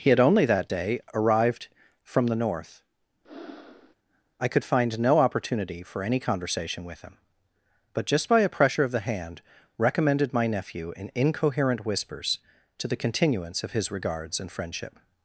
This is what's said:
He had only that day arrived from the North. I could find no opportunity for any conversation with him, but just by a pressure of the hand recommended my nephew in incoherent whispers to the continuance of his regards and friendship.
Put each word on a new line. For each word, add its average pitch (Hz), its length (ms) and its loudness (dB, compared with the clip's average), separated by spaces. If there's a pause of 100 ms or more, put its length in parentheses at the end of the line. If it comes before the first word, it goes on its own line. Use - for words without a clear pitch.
He - 80 4
had 123 100 8
only 151 280 6
that 98 240 0
day 98 320 -2 (120)
arrived 110 540 2 (360)
from 123 240 0
the 117 140 0
North. 90 420 -6 (1600)
I 127 80 -2
could - 160 0
find 120 340 0
no 135 200 4
opportunity 95 640 -2
for 95 220 -8
any 123 160 -2
conversation 87 640 -4
with 87 160 -12
him, - 160 -18 (800)
but 113 120 -2
just - 220 0
by 226 140 6
a 196 80 2
pressure 143 340 4
of 123 80 -2
the 117 160 -2
hand 87 320 -6 (380)
recommended 139 560 2
my 117 140 2
nephew 90 500 -6
in 98 180 -10
incoherent 131 680 0
whispers - 540 -4 (380)
to 120 100 -8
the 120 140 -4
continuance 113 600 0
of 104 80 -8
his 107 180 -2
regards 82 480 -6
and 92 140 -8
friendship. - 480 -10 (240)